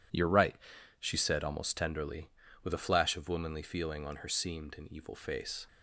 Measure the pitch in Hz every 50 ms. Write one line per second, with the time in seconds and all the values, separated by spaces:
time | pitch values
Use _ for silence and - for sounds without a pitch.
0 | - - - - 87 85 92 101 95 - - - - - - - - - _ _
1 | - - - - - - 80 73 78 76 73 76 78 - - - 85 80 78 76
2 | 76 71 71 80 85 - - - - - - - - 92 85 80 - - 95 85
3 | 80 - - 87 76 92 87 82 82 80 78 78 73 - - 87 85 80 76 73
4 | 73 73 73 71 - 73 - - - 90 82 80 78 73 - - 76 - - 78
5 | - - - - - - 71 64 - - - - - - - -